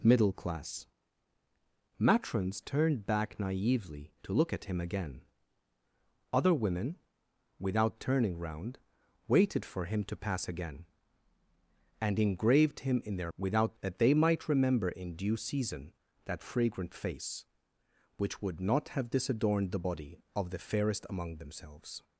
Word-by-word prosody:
Middle 115 -4 +7
class 85 -5 -6 1.1
matrons 95 +1 +3
turned 145 -6 +1
back 105 +2 -1
naively 95 - -1
to - - -5
look - - +4
at - - -4
him 90 -3 -3
again; 85 -6 -5 1.1
other 185 -2 +5
women, 110 - -1 0.6
without 110 +4 +1
turning 120 -10 +1
round, 85 - -7 0.5
waited - - +5
for 90 -2 -5
him 105 +3 -1
to - - -6
pass 95 -3 -3
again, 85 -2 -7 1.2
and 105 -2 +1
engraved 110 - +4
him 130 -3 0
in 105 -3 -4
their 85 -2 -4
without 110 +4 +1
that 95 +1 -5
they 125 +5 +7
might 160 +1 +4
remember 130 -9 +3
in 90 -2 -8
due 105 +5 -1
season 110 - -4 0.3
that - - -5
fragrant 115 -7 -1
face, - - -6 0.7
which 100 +1 -3
would 95 -5 -4
not 115 +11 +1
have 130 -4 -3
disadorned 110 -7 +1
the 95 -1 -4
body 80 -5 -5 0.2
of 95 -4 -3
the 90 - -5
fairest 105 +2 -1
among 85 -5 -6
themselves. 75 -1 -12
100 Hz, 135 wpm, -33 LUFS, 90-120 Hz, 1.2 s, Middle